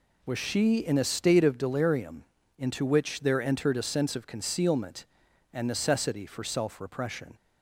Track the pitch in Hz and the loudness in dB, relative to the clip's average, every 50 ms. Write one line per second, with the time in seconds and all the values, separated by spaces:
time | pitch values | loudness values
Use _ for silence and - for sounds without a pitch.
0 | _ _ _ _ _ - 127 - - - - 202 214 220 226 226 - 170 143 139 | _ _ _ _ _ -6 -6 -4 -4 -2 2 4 4 4 4 2 2 2 2 2
1 | 123 - - - - 180 175 180 160 147 127 120 135 127 131 143 156 170 156 131 | 2 0 -2 2 4 6 6 8 6 6 2 2 -2 0 2 2 2 2 2 0
2 | 98 80 82 85 - _ _ _ _ _ _ - 135 127 - - 143 131 143 151 | -2 -8 -12 -14 -16 _ _ _ _ _ _ -4 -4 -4 -2 -2 0 4 4 2
3 | 147 - - - 139 139 131 135 117 139 135 131 - 147 127 123 113 - - 147 | 2 0 -10 -2 0 0 0 2 0 0 -2 0 0 0 0 0 -2 -2 0 0
4 | 143 139 - 127 - - - 110 - - - - 175 175 156 127 104 85 90 - | 0 0 -2 -8 -10 -10 -12 -8 -6 -6 -2 0 2 2 2 0 -2 -6 -12 -18
5 | - _ _ _ _ _ _ _ _ _ - 123 117 120 117 - - - 143 127 | -20 _ _ _ _ _ _ _ _ _ -8 -4 -4 -2 -2 -2 0 0 0 0
6 | - 131 104 101 98 - - - 110 - - 127 110 104 - - 98 95 - - | 0 -4 -6 -6 -10 -12 -12 -10 -8 -4 -4 -4 -4 -4 -8 -12 -14 -12 -8 -8
7 | 127 117 - - - - - _ _ _ _ _ | -8 -8 -8 -12 -14 -18 -20 _ _ _ _ _